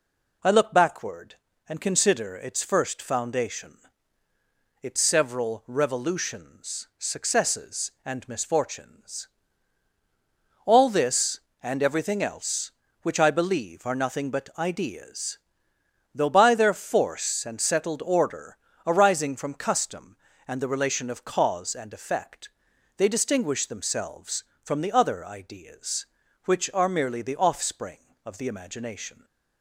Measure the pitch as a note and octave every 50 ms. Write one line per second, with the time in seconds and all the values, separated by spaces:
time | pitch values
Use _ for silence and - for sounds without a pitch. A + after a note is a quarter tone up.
0 | _ _ _ _ _ _ _ _ - F#3 G3+ A3 G#3 - - F3+ F3 D#3 - -
1 | - G2+ E2+ E2+ E2 _ - _ _ _ _ _ _ - D#3+ D#3 - G3 F#3+ -
2 | - G#3 F3 A2 A2 F#2+ F#2 F#2 - B2+ - - - - G3 F3+ C3 - - -
3 | - - C#3 B2 A#2+ A#2+ A#2 B2+ A#2+ G#2+ - - - D#2+ D2 _ _ _ _ _
4 | _ _ _ _ _ _ _ _ _ _ _ _ _ _ _ _ - B2 _ -
5 | - - - D#3+ D3 B2 A#2+ B2+ A#2+ A2+ A2+ G#2+ _ - B2 C3+ D3 C3+ C3 B2
6 | B2 D#3+ F#3 E3+ - - - G2 D#2+ C#2 - - - - - - - _ _ _
7 | - - - - - - - A#3+ F#3+ - - - C#2+ - - - - - _ _
8 | _ C#3 C3 B2+ - - A#2 G#2+ - - E3 D#3 C3 - - - - - _ _
9 | _ - - - - _ _ _ _ _ _ _ _ _ _ _ _ _ _ _
10 | _ _ _ _ _ _ _ _ _ _ _ _ _ F#3+ A3 B3 C4+ C4 G#3 F3+
11 | B2+ B2 B2 - - - - - _ _ _ _ - B2 C3+ C#3 C#3 C#3 C#3 D#3+
12 | D3+ - G#3 G3+ D#3+ G#2 D2+ D#2 - - - - - - _ _ _ _ _ _
13 | _ E3 D#3 - D#3+ D3+ C#3+ E3 F3 F#3+ F#3+ D3+ A2 F2 E2 F2 - B2 B2+ C3
14 | C3+ B2+ - D3 C#3+ C3+ A#2+ C#3 - - _ - E3 F#3 F3 G#3+ F#3 A#2+ F2 D2+
15 | - B1+ - - - - - _ _ _ _ _ _ _ _ _ _ _ _ _
16 | _ _ _ B2+ D3 D3 C3+ F#3+ A3 A#3+ A#3+ A3 A3 G#3+ F#3 - - - - G#3
17 | C3+ - - - - - - - - A#2+ A2+ A2 - - E3+ D#3 - E3+ D#3 C#3
18 | - F3+ F3+ F3 D3+ A2+ - - - - - _ _ _ _ _ _ E3+ E3+ F#3+
19 | G3+ G3+ F#3 D3 D3+ C#3 C3+ - - C#3+ C#3 _ - A3 F#3 - - - - F2
20 | - F#2 G2+ _ _ _ _ _ _ - B2+ C3 C#3 B2+ C3+ C3+ C#3 C3+ - -
21 | C3+ B2 A#2+ - _ - - F#3 D#3 A#2 F#2 F2 F2+ - - B2+ A2 G#2+ G#2+ -
22 | - - F3+ A#2+ - _ - _ - - _ _ _ _ _ _ _ _ _ -
23 | F#3+ G#3+ A3+ A3 - - D4 C4 A3 D3 C3+ - - - A#2+ G2+ - - - A#2+
24 | G2 D#2+ - - - - - - - _ _ _ _ - D3+ D3 D#3 G3+ G3 B3+
25 | A#3 C#3+ G#2+ F2 E2+ F#2 G#2 G2+ F#2 - G#2 F#2+ D#2+ - D2+ _ - - - -
26 | - _ _ _ _ _ _ _ _ - F#3 F3+ - - - G3 F3+ F#3 F#3 E3
27 | C#3 B2+ A#2+ A#2+ A2+ C3 C#3 - F3+ E3+ D3+ - - - - _ A2+ F#2 D#2 _
28 | _ _ _ _ _ A2+ G2 - C3 B2+ G#2+ F#2+ F2+ F2+ - A#2+ A#2 A#2 G#2 -
29 | - - - - _ _ _ _ _ _ _ _